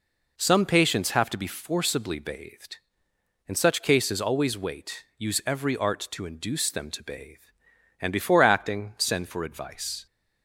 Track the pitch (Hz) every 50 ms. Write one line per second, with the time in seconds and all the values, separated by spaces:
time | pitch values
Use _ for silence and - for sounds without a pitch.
0 | _ _ _ _ _ _ _ - - - 175 196 202 - 170 170 165 - - 110
1 | 92 - - 123 113 - - 98 98 90 - - - - 160 175 170 - - 139
2 | 110 98 82 76 71 76 69 71 78 - - _ - - - - _ _ _ _
3 | _ _ _ _ _ _ _ _ _ - 98 - - 170 - - - - 143 131
4 | - - 104 95 104 104 127 139 147 131 113 101 95 90 71 73 - - - -
5 | - _ _ _ 107 107 101 - - 127 139 135 139 143 127 107 104 104 101 -
6 | - - - - 98 85 82 80 80 101 139 160 - - - - 73 76 - -
7 | - - 69 65 71 73 78 _ _ _ _ _ _ _ _ _ _ _ _ _
8 | 90 92 92 104 - - 180 170 139 113 101 95 - - 101 101 104 101 104 -
9 | - - 110 90 87 - - 87 82 78 73 - 67 67 - - - - - -
10 | - _ _ _ _ _ _ _